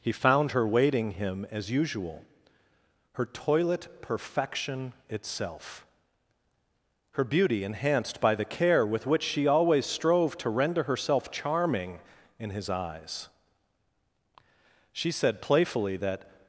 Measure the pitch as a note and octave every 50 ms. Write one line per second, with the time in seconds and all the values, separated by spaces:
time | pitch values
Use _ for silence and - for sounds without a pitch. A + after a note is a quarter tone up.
0 | _ A#2+ A2 - - C3 C3 C#3+ D3+ C3+ B2 C3 A2+ G#2+ G#2+ A#2+ C3+ D3 C#3 A#2+
1 | A2+ G#2+ F#2+ F2 G#2 F#2+ F#2 F#2+ G2+ - A2 G#2+ G2 G2+ A#2+ C3+ E3 D3+ - A2
2 | F2+ E2 D#2 D2 - _ _ _ _ _ _ _ _ _ _ _ _ _ _ _
3 | _ _ _ - A#2+ - - - - - D3 D#3+ F3 E3+ F3+ F3 - - - -
4 | - - A2+ G#2 - - - D3 C3+ - - - - - C3+ C3 C3 B2+ - _
5 | _ - A2 G#2 - - - - A2 F2 E2 - - - - - - _ _ _
6 | _ _ _ _ _ _ _ _ _ _ _ _ _ _ _ _ _ _ _ _
7 | _ _ _ - C3+ A2 C3 E3+ G3 F3+ A#2+ G2+ F#2+ G2+ G#2+ G2+ A#2+ D3 D3 B2+
8 | G#2+ - - - - A2 G#2+ G#2 - - - - E3+ F3 F3 C#3+ A2+ G#2 A2 A2
9 | - B2+ D3+ D#3 - - - D3 C#3+ C#3+ C#3+ D#3 E3+ E3+ D#3 C#3+ B2 - - -
10 | - D#3+ E3+ F3 E3+ C#3+ - - - A#2+ G#2+ B2 C#3 D#3+ F3 E3+ C3+ B2 C3 -
11 | - - D3 B2+ - - - - - D3 D#3 E3 F3 E3+ B2+ G2 F2+ F2+ F2+ E2+
12 | - - - - _ _ _ - A#2 G#2+ F#2+ G#2 F#2 G2+ F#2 F#2 F2+ E2 D#2 D#2+
13 | D#2 - - - - - _ _ _ _ _ _ _ _ _ _ _ _ _ _
14 | _ _ _ _ _ _ _ - _ _ _ _ _ _ _ _ _ _ _ -
15 | - E3+ D#3 - - B2 G#2+ - - - C#3+ D#3 F3 - - B2 G#2 G2 F#2+ F2+
16 | G2 F#2+ F#2+ - - - - _ _